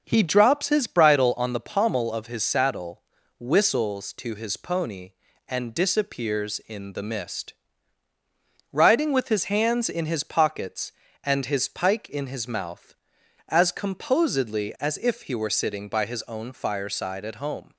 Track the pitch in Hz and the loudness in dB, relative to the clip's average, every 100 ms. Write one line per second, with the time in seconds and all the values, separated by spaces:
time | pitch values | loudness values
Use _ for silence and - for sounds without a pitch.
0 | - 220 170 202 220 285 - 294 233 - | 2 2 4 6 6 4 2 0 2 6
1 | 156 143 127 - 123 120 - 196 220 135 | 6 8 4 2 -2 -2 -2 0 2 2
2 | 113 110 110 120 - 135 135 104 87 85 | -2 -4 -6 -6 -2 0 0 -2 -10 -12
3 | _ _ _ _ 120 175 208 127 110 101 | _ _ _ _ 2 2 4 0 -2 -4
4 | - - 120 104 110 - - 180 143 95 | -10 -10 -8 -8 -8 -8 -4 -4 -2 -6
5 | 92 _ _ _ - 127 120 117 190 - | -12 _ _ _ -8 -6 -4 -2 0 0
6 | 208 - 113 104 104 - - 107 98 98 | -2 -4 -2 -2 -2 -8 -10 -10 -8 -6
7 | 104 110 90 - - _ _ _ _ _ | -4 -6 -6 -10 -12 _ _ _ _ _
8 | _ _ _ _ _ _ _ 139 170 233 | _ _ _ _ _ _ _ 4 6 6
9 | 302 262 254 208 - 208 226 240 226 170 | 2 0 2 -2 0 0 2 0 -2 -4
10 | 156 160 - - 156 - 95 - - _ | -2 -4 0 2 2 2 -8 -8 -12 _
11 | _ _ - 139 127 139 - - 180 220 | _ _ -2 -2 0 -2 -2 0 0 0
12 | - 143 135 127 117 113 87 87 _ _ | -4 -8 -6 -8 -6 -6 -6 -10 _ _
13 | _ _ _ _ - 165 180 - 202 190 | _ _ _ _ 0 2 2 0 -6 -6
14 | - 285 320 139 120 107 104 - 147 - | 0 2 2 0 0 -2 -4 -4 -6 -2
15 | 240 220 - 117 107 - 113 101 101 110 | -2 -2 -6 -2 -2 -2 -2 -4 -4 -2
16 | 104 117 - 110 117 - 113 101 101 - | -2 -6 -8 -8 -8 -6 -4 -4 -4 -6
17 | 95 95 104 107 147 120 85 | -6 -6 -8 -6 -6 -6 -10